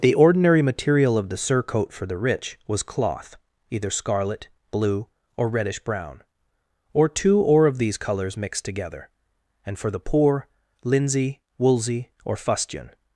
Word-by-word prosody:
The 130 - +5
ordinary 170 0 +7
material 135 -1 +3
of 105 -3 -1
the 95 - -6
surcoat 125 -5 -1
for 100 - -9
the 90 -1 -6
rich - - -2
was - - -1
cloth, - - -5 0.3
either 105 -3 -5
scarlet, 100 +2 -3 0.2
blue, 105 0 -1 0.3
or 120 - +1
reddish 110 -4 -2
brown, 85 - -7 0.7
or 150 +1 +5
two 195 +6 +3
or 155 -4 +6
of 135 -3 -1
these 110 -4 -1
colours 95 -2 -4
mixed 100 -3 -5
together; - - -9 0.5
and 100 0 -9
for 110 +2 -4
the - - -6
poor, 145 -2 +2 0.4
linsey 135 +1 0 0.2
woolsey 120 -1 +1 0.2
or - - -3
fustian. - - -3
120 Hz, 150 wpm, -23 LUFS, 100-140 Hz, 0.7 s, ordinary